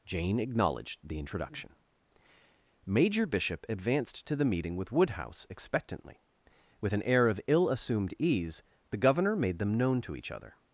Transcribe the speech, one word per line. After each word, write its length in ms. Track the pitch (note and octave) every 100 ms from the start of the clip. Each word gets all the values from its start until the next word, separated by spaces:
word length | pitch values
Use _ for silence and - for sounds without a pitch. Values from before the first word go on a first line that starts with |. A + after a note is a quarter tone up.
Jane 340 | - F2+ F2 A2+
acknowledged 600 | A#2+ A2+ F2+ B1 A1+ -
the 160 | - D#2
introduction. 520 | C#2+ F2 D2 - - - _ _ _ _ _ _ _ _ _ _
Major 400 | - G2+ G3+ G#3
Bishop 400 | G#3 G2 - E2 -
advanced 560 | G#2+ G2 C#3+ A#2+ -
to 100 | -
the 100 | C#3+
meeting 300 | C#3 F2 E2+
with 160 | F2 F#2
Woodhouse 540 | C3+ F3+ - A#1 - -
expectantly. 720 | - - - - - - - _ _ _ _ _ _
With 120 | G#2
an 100 | G#2
air 260 | A#2 B2+ A#2+
of 140 | G2+ -
ill 240 | D#3+ F3+
assumed 440 | B2 - A2 F#2+ -
ease, 440 | E3+ A2+ E2 - _ _ _
the 80 | G#2+
governor 380 | C3 C#3+ G3 G#3+
made 220 | G2+ E2+
them 180 | G2+ A2+
known 240 | C3 B2+
to 140 | - C2+
each 160 | -
other. 240 | - - - _